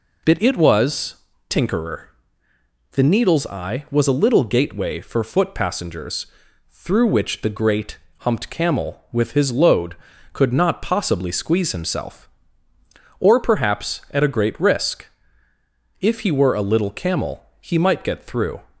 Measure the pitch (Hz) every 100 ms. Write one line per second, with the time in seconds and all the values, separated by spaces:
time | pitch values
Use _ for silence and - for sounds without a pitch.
0 | _ _ 151 165 226 180 151 107 135 -
1 | - - _ _ _ - 120 82 82 76
2 | - _ _ _ _ _ _ _ _ -
3 | 135 208 214 160 - 98 90 123 - 147
4 | 135 131 220 214 110 120 143 101 90 80
5 | - 117 110 - 190 - 92 - 85 82
6 | 73 - - _ _ _ _ _ - 208
7 | 240 190 - - 110 101 110 107 107 -
8 | - _ - 113 - - 170 131 78 -
9 | _ 117 117 147 139 123 170 104 87 -
10 | - - - - 131 127 175 - - 190
11 | - 90 90 - - 180 175 85 82 78
12 | - - _ _ _ _ _ _ _ _
13 | _ _ 190 247 247 196 113 101 - -
14 | - 147 147 113 104 - 190 - - -
15 | - _ _ _ _ _ _ _ _ _
16 | 202 226 202 139 135 101 101 110 101 -
17 | 180 175 78 65 _ _ - 165 185 170
18 | - 87 - 123 90 - - _